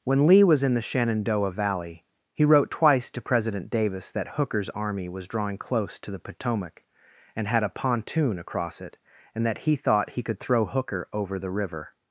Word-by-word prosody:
When 135 +2 +3
Lee 190 +5 +9
was 155 -8 +5
in 135 -2 +3
the 120 - +1
Shenandoah 110 -4 0
Valley, 90 -4 -4 0.3
he - - +2
wrote 150 -1 +6
twice 145 -6 +4
to 125 - -7
President 110 -5 -1
Davis 105 -5 -2
that - - -5
Hooker's 115 -9 -2
army 105 -3 -4
was 90 0 -9
drawing 105 -1 -3
close 115 -5 -3
to - - -10
the 100 - -6
Potomac 100 -1 -5 0.5
and 110 -2 -3
had 115 +1 +2
a 105 - 0
pontoon 125 - -1
across 85 0 -6
it, - - -12 0.4
and 115 +1 -1
that 115 -2 -1
he 155 0 +2
thought 105 -7 +1
he 125 - -4
could 115 -3 -4
throw 120 -3 +2
Hooker 115 -8 -4
over 100 -2 -3
the 95 0 -6
river. 90 -6 -5
110 Hz, 195 wpm, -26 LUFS, 100-125 Hz, 0.5 s, Lee